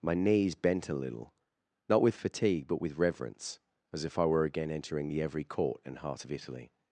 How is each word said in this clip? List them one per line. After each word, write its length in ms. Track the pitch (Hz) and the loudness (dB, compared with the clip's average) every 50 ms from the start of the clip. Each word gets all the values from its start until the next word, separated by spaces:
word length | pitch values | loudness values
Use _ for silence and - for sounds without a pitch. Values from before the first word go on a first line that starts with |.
My 140 | - 80 85 | 0 0 0
knees 400 | 87 95 101 107 104 98 95 80 | 2 4 4 4 4 4 2 -2
bent 340 | _ - 90 92 92 87 - | _ 2 2 2 2 -2 -4
a 60 | 78 | -4
little, 380 | 69 67 65 58 57 58 - _ _ _ _ _ _ _ _ _ _ _ | -4 -4 -6 -8 -10 -12 -16 _ _ _ _ _ _ _ _ _ _ _
not 140 | - 107 110 | 4 4 6
with 140 | 117 120 110 | 6 6 4
fatigue, 520 | - - 101 - - 117 104 90 80 67 | 2 -4 -4 -2 2 2 2 2 2 0
but 140 | - 87 - | -2 -2 -2
with 160 | - 80 69 | -2 -4 0
reverence, 600 | 76 87 87 82 - 64 57 50 _ - - - _ _ _ _ _ _ _ - | 2 2 2 2 -2 -10 -10 -10 _ -12 -12 -12 _ _ _ _ _ _ _ -8
as 100 | 78 76 | -6 -6
if 140 | 80 - | -4 0
I 80 | - 85 | 2 4
were 200 | 80 80 80 78 | 4 4 4 2
again 260 | 76 - 80 78 78 | 2 0 -4 -4 -2
entering 380 | 78 78 71 - 80 76 73 | -4 -6 -6 -4 -4 -4 -2
the 140 | 73 76 76 | -2 -2 -2
every 220 | 78 76 73 78 73 | -2 -2 -2 -6 -6
court 380 | _ - - 85 67 58 - _ | _ -2 -2 0 0 -2 -4 _
and 140 | 67 65 | -14 -12
heart 260 | 65 - 73 69 65 | -8 -6 -8 -8 -8
of 100 | - 64 | -8 -8
Italy. 400 | 73 67 - - 64 62 58 60 _ _ _ _ | -8 -8 -8 -12 -12 -12 -14 -18 _ _ _ _